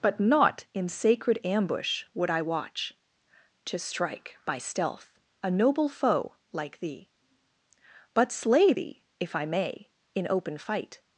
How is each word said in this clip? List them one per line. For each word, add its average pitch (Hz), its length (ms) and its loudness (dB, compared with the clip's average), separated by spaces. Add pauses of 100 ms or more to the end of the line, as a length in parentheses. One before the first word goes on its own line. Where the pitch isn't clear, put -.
But 202 180 0
not 240 540 4
in 185 160 -2
sacred 226 540 2
ambush 180 680 -2
would 175 160 -2
I 165 120 0
watch, 156 520 -6 (720)
To - 120 -4
strike, - 680 -6
by 143 120 -2
stealth, - 640 -6 (240)
a 190 80 -2
noble 277 360 2
foe 226 480 0 (160)
like 151 280 -10
thee; 151 300 -10 (1040)
But 240 180 4
slay 285 420 6
thee, - 320 -4 (160)
if - 160 -4
I 151 100 -2
may, 165 460 -4 (240)
in 180 160 -2
open 170 260 -6
fight." - 440 -8 (160)